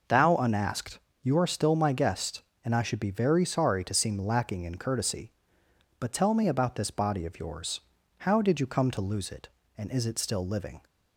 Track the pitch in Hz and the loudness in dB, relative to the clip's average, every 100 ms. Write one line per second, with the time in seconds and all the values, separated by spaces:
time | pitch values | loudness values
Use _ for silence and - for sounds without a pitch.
0 | _ 120 156 160 123 104 101 - - - | _ 4 6 4 2 0 0 -4 -10 -18
1 | _ _ 127 151 175 - 151 160 156 135 | _ _ 0 2 2 2 2 4 2 2
2 | 131 101 - - _ _ 117 117 110 107 | 0 0 -6 -10 _ _ 0 0 0 -2
3 | 101 95 123 170 180 - 151 95 90 - | -4 0 2 2 2 2 2 2 0 -2
4 | 113 101 98 120 117 92 85 87 - 127 | 0 -2 0 0 0 -6 -6 -6 -4 -2
5 | - - 110 _ _ _ _ _ _ _ | -2 -6 -12 _ _ _ _ _ _ _
6 | 123 - 202 220 208 131 123 - 104 - | -6 0 2 2 2 2 0 -2 -6 -2
7 | 104 98 82 - 82 80 82 - _ _ | -2 -2 -6 -8 -10 -8 -8 -10 _ _
8 | _ _ 180 214 202 147 131 - 131 - | _ _ 2 2 4 2 0 2 2 0
9 | 95 104 90 - - _ _ - 104 131 | -2 -4 -6 -12 -18 _ _ -10 -4 -2
10 | 117 113 - 104 90 104 85 85 _ _ | -2 -4 -4 -4 -2 -4 -6 -14 _ _
11 | _ | _